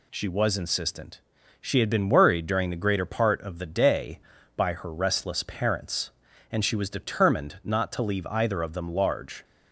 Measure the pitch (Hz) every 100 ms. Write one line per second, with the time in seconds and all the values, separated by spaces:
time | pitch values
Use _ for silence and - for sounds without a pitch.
0 | _ - 101 92 107 98 85 - 80 -
1 | - - _ _ _ _ - 135 110 110
2 | 98 147 175 85 82 95 90 87 101 101
3 | 90 - 113 98 101 85 87 92 135 87
4 | 62 80 - - _ - 92 87 87 80
5 | 92 - 90 85 - - 120 92 - -
6 | - _ _ - _ 113 104 107 98 92
7 | - - 185 95 71 - 101 110 110 -
8 | 107 98 90 110 113 92 82 82 85 87
9 | 95 57 - - - _ _